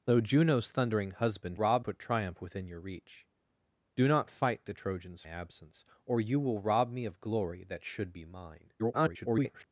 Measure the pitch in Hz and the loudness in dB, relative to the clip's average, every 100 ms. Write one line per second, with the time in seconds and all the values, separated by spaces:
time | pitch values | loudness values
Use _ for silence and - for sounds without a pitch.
0 | - 120 110 139 165 131 - - 123 107 | 4 2 6 4 6 4 2 0 2 0
1 | 98 92 117 101 - 87 107 123 113 - | -2 0 -2 0 -8 0 2 2 0 -8
2 | - 117 95 - 90 98 90 85 95 87 | -2 0 0 -6 -10 -10 -10 -10 -10 -12
3 | - - _ _ _ _ _ _ _ - | -14 -20 _ _ _ _ _ _ _ 2
4 | 131 151 - - 127 110 - 101 98 92 | 4 4 0 0 0 0 -8 -6 -4 -4
5 | 90 87 80 85 90 - 78 - _ _ | -8 -16 -12 -10 -10 -14 -20 -20 _ _
6 | - 120 110 139 135 107 101 110 123 123 | -2 0 2 0 0 0 2 2 2 -2
7 | 113 87 110 110 92 87 92 87 - - | -8 -8 -4 -2 -2 -6 -10 -10 -8 -6
8 | 95 87 80 92 85 78 - _ 113 - | -6 -8 -14 -14 -16 -18 -20 _ -2 2
9 | 151 85 - 113 135 - - | 0 0 0 2 2 -4 -20